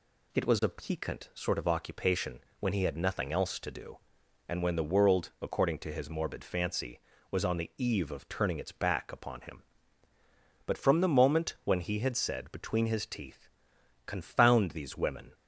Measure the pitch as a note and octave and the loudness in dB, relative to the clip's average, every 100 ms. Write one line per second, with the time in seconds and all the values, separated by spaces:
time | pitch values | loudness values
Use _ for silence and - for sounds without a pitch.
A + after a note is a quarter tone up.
0 | _ _ _ - - A2 G#2 - - F3 | _ _ _ -2 2 2 2 -2 -6 -4
1 | - C#2 - - - E2+ E2 E2 - - | -4 -6 -10 -6 -2 0 2 0 -2 0
2 | F#2 F2+ - B1+ _ _ G2 G2 F#2 D2+ | 0 0 -4 -10 _ _ -2 2 0 0
3 | F#2 D#2+ C2+ E2 F#2 - - C2 A1 A1 | -2 -2 -2 0 0 -4 -8 -10 -12 -14
4 | _ _ _ _ - F2 F2 E2+ D2+ F#2+ | _ _ _ _ -6 -2 0 0 2 4
5 | G2+ F#2 - _ F2 - F2+ D#2 - D2+ | 6 4 0 _ -6 -2 0 -2 -6 -6
6 | D2 D#2 D#2 C#2 - F2+ F2 - B1+ A#1+ | -6 -4 -4 -6 -6 -4 -2 -4 -10 -14
7 | _ _ _ F#2+ F#2 E2+ E2+ - B2 G#2+ | _ _ _ -2 0 -2 -4 -4 0 0
8 | D2+ C#2+ - - G2+ D#2+ - - F2+ D#2+ | 0 -6 -10 -2 -2 -2 -8 -2 0 0
9 | - - - B1 - - _ _ _ _ | -4 -12 -10 -10 -14 -18 _ _ _ _
10 | _ _ _ _ _ _ - G2 - D#3+ | _ _ _ _ _ _ -6 0 4 4
11 | F#3 C3+ C3 D#3 E3 - - F#2 F2 G#2+ | 4 6 6 4 -2 -6 0 0 2 -2
12 | B2+ A#2+ - C2 - - - A2+ A2+ A2 | -2 -2 -4 -6 -8 -12 -2 0 2 0
13 | - - C2+ - - _ _ _ _ _ | -4 -10 -12 -14 -20 _ _ _ _ _
14 | - G2+ - - A#2+ A#2+ F#2 D2+ C#2 - | -8 -8 -2 4 6 8 4 -2 -8 -2
15 | D#2+ B1+ - - | -2 -2 -14 -20